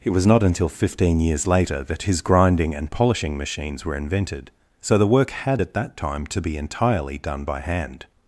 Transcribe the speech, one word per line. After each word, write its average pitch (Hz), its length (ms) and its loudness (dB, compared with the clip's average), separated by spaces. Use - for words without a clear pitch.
It 120 60 0
was 92 160 2
not 110 160 6
until 90 280 2
fifteen 87 500 2
years 80 260 0
later 90 380 2
that 78 200 -8
his 92 180 0
grinding 90 520 4
and 73 160 -6
polishing 104 480 0
machines 71 480 -8
were 78 100 -4
invented, 76 540 -4
so 110 160 2
the 104 80 6
work 131 240 4
had 131 320 -2
at 90 160 -2
that - 220 -6
time 73 320 -4
to 98 120 -4
be 80 160 -4
entirely 73 640 -2
done 71 240 -6
by 69 180 -6
hand. 73 460 -6